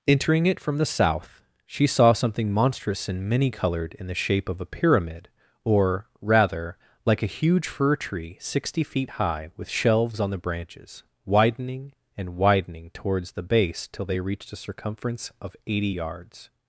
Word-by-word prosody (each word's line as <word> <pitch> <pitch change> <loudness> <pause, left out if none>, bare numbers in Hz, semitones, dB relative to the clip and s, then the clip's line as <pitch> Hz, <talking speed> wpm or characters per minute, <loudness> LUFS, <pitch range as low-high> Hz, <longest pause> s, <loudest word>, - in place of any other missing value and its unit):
Entering 160 +4 +5
it 185 - +2
from 150 -1 -3
the 155 - +2
south, - - 0 0.2
she 145 - +2
saw 120 -4 +7
something 115 -1 0
monstrous 110 -2 0
and 95 0 -4
many 130 +3 +2
coloured 85 -6 -3
in 95 - -12
the 90 - -6
shape 100 +2 0
of 90 -1 -5
a 90 - -6
pyramid, 85 - +1 0.3
or, 100 -2 +2
rather, 100 -5 +3 0.3
like 110 -3 +3
a 110 - -3
huge 175 +3 +2
fir 145 +1 +2
tree, 85 - -8
sixty 155 +3 -2
feet 135 -3 -4
high, 80 -1 -3
with - - -10
shelves 115 -1 +2
on 100 -1 0
the 100 - -4
branches, 85 -1 -8 0.2
widening 125 +6 +2 0.2
and 90 -3 -8
widening 90 -4 +2
towards 95 -2 -4
the 90 - -7
base 90 -4 +1
till - - -7
they 95 -1 -2
reached 95 +2 -7
a - - -10
circumference 110 +2 -7
of - - -11
eighty 105 -2 0
yards. 85 -2 -7
100 Hz, 170 wpm, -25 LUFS, 90-120 Hz, 0.3 s, saw